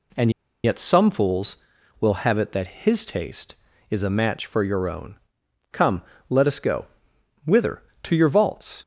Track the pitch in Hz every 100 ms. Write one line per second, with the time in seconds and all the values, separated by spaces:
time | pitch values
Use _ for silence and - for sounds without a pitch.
0 | _ - 117 - _ _ 113 - - 180
1 | 208 - 98 92 98 - _ _ _ _
2 | 110 95 123 107 101 98 92 - - 226
3 | - - 78 - - - _ _ _ 104
4 | 98 101 113 - - 110 98 98 90 82
5 | - - _ _ _ _ _ - 156 90
6 | - - _ 127 139 - 117 67 - _
7 | _ _ _ _ 147 220 - - _ _
8 | - 165 160 175 208 - - -